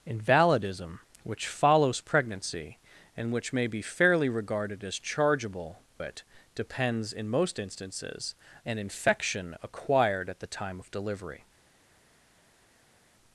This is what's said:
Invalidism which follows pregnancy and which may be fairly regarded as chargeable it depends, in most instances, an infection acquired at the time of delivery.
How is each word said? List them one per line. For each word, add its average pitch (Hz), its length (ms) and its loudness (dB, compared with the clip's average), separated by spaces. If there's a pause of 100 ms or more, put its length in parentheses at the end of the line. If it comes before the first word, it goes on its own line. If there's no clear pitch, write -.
Invalidism 110 920 4 (220)
which - 260 -8
follows 147 540 6
pregnancy 98 800 -2 (360)
and 117 160 -4
which 117 220 -2
may 123 140 2
be 107 160 -4
fairly 175 440 4
regarded 104 560 -2
as 95 140 -6
chargeable 113 880 -2 (140)
it - 240 -10 (320)
depends, 113 580 -2
in 107 160 -8
most 151 320 0
instances, - 720 -10 (300)
an 113 140 -4
infection 98 840 -2
acquired 101 680 0
at 92 120 -10
the 107 60 -10
time 92 340 -8
of - 120 -16
delivery. 98 540 -6 (1900)